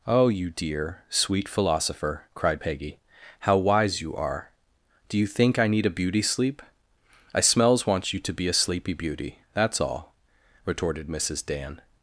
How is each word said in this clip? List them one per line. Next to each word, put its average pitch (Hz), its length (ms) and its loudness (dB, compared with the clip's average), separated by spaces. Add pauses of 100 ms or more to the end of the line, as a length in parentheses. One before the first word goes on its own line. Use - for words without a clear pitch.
"Oh, 123 220 4
you 92 200 -2
dear, 80 600 -4
sweet - 380 0
philosopher," 80 840 -2
cried 78 300 -2
Peggy; 73 380 -6 (420)
"how 98 160 4
wise 101 440 2
you 80 140 -8
are. 73 380 -6 (560)
Do 104 100 0
you 104 80 4
think 120 320 2
I 113 80 4
need 107 180 2
a 90 160 0
beauty 92 220 2
sleep?" 131 400 -2 (720)
"I - 60 2
smells 120 440 4
want 95 280 0
you 92 80 -4
to - 120 -6
be 90 140 -2
a 87 60 0
sleepy 90 400 -2
beauty, 73 480 -6 (140)
that's 110 260 0
all," - 340 -4 (500)
retorted 80 440 -4
Missus 76 340 -6
Dan. 73 380 -8 (220)